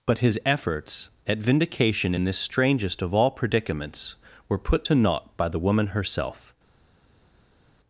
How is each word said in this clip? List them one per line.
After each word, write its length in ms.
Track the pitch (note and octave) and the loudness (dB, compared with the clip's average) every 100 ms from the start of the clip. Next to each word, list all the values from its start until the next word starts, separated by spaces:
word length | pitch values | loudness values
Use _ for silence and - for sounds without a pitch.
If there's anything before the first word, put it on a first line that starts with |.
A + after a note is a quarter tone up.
| - | 0
But 100 | A2+ | 2
his 220 | A#2+ G#2+ C3+ | 2 2 0
efforts 640 | C#3+ - D#2 - - - _ - | -2 -2 -6 -6 -10 -10 _ -6
at 100 | G#2+ | -2
vindication 760 | G#2+ D3 E3+ - A2+ G2+ F#2 | 2 2 0 2 0 2 -2
in 100 | F2 | 0
this 160 | F#2 F#2+ | 0 -2
strangest 640 | - - C3 C3+ F#2+ - | -4 0 2 0 -2 -4
of 100 | F2+ | 0
all 180 | G2+ C3 | 2 2
predicaments 840 | - A#2 A2 - D#2 D2 - - - - - _ | 0 -2 -2 -2 -6 -6 -10 -12 -14 -20 -20 _
were 120 | G2 | -4
put 260 | - D#3+ | 0 0
to 120 | - C#3+ | 2 4
naught 420 | G#2 D2+ - - | 4 2 -4 -4
by 100 | E2+ | -4
the 120 | E2 | 0
woman 280 | F#2 G#2+ G#2 | 2 2 0
herself. 680 | G#2 F#2+ - B1+ - - _ _ _ _ _ _ _ _ _ _ _ _ _ | -2 -2 -4 -4 -8 -20 _ _ _ _ _ _ _ _ _ _ _ _ _